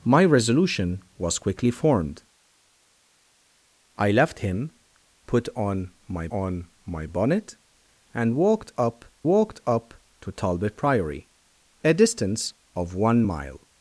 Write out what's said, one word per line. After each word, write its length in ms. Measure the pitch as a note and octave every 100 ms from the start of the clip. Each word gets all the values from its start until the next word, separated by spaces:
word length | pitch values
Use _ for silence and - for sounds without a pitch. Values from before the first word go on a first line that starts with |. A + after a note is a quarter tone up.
My 220 | A#2+ C#3+
resolution 760 | F#3 C#3 A2 B2+ F#3+ - F2+ F#2 - -
was 180 | E2+ -
quickly 320 | G2+ F#2+ A#2
formed. 540 | - D#3 A#2 D2+ C#2+ _ _ _ _ _ _ _ _ _ _ _ _ _ _ _ _ _ -
I 120 | G#2
left 300 | G#2 D3 -
him, 320 | G2+ F#2 D#3 _ _ _ _ _ -
put 200 | A#2+ -
on 360 | - G2+ G2 F#2 _ -
my 200 | F2+ E2
on 380 | G#2 F#2+ F2+ F2 _
my 220 | - E2 D#2
bonnet, 500 | F2+ A#2 F#3+ - - _ _ _ _ _
and 220 | A#2 A#2 B2
walked 360 | G3 A3 - -
up 260 | A#2 - - _
walked 360 | D3+ G3+ G#3+ - -
up 260 | A#2 - - _ _
to 100 | -
Talbot 440 | - G2 F2+ G#2 -
Priory, 520 | C#3+ B2+ D#2 C#2+ - _ _ _ _ _
a 80 | D#3
distance 640 | E3+ A3+ - G2 G#2 - - _
of 200 | F2 F2
one 280 | F#2 A2 A#2
mile. 460 | G#2 D#2+ C#2 C2 _ _